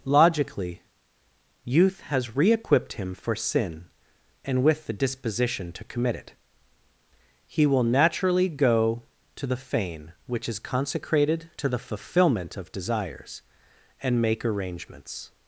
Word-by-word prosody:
Logically, 145 Hz, -, +3 dB, 0.8 s
Youth 185 Hz, +10 st, +4 dB
has 125 Hz, -5 st, -2 dB
re 160 Hz, +11 st, +5 dB
equipped 225 Hz, 0 st, +2 dB
him 95 Hz, -3 st, -6 dB
for 110 Hz, +4 st, -3 dB
sin 90 Hz, -6 st, -1 dB, 0.6 s
and 130 Hz, -2 st, 0 dB
with 155 Hz, +1 st, +3 dB
the 110 Hz, -, -3 dB
disposition 120 Hz, -5 st, -2 dB
to -, -, -11 dB
commit 120 Hz, -1 st, -2 dB
it; -, -, -14 dB, 1.1 s
he 155 Hz, -2 st, +3 dB
will 135 Hz, -3 st, +3 dB
naturally 170 Hz, +9 st, +3 dB
go 120 Hz, -6 st, +2 dB, 0.3 s
to -, -, -5 dB
the 130 Hz, -1 st, -1 dB
fane 85 Hz, -, -4 dB
which 120 Hz, -1 st, -4 dB
is 115 Hz, -, -3 dB
consecrated 145 Hz, +6 st, 0 dB
to 140 Hz, -, -1 dB
the 125 Hz, -3 st, -1 dB
Fulfillment 115 Hz, -, +1 dB
of 95 Hz, -4 st, -10 dB
Desires, 95 Hz, -, -5 dB, 0.6 s
and 125 Hz, -3 st, +1 dB
make 110 Hz, 0 st, 0 dB
arrangements. 95 Hz, -6 st, -5 dB
125 Hz, 130 wpm, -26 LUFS, 105-145 Hz, 1.1 s, re